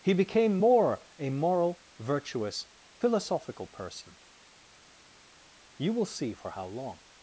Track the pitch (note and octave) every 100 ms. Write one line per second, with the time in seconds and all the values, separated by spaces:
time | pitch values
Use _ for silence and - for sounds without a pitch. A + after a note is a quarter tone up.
0 | - F#3+ F#3 A3 A3+ F#3 A3 B3 E3 G2+
1 | - - C#3 C3+ E3 F3+ F3 F3 - -
2 | A2+ C#3+ - B2 G#2 - - - - -
3 | A#3+ A3 - E3 - - F#2 - F#2 -
4 | - F2+ - - - - - - - -
5 | - - - - - - - - D#3+ A#3
6 | G3+ - B2+ G2 F#2+ F#2+ F#2 A2 C3 F#2+
7 | - -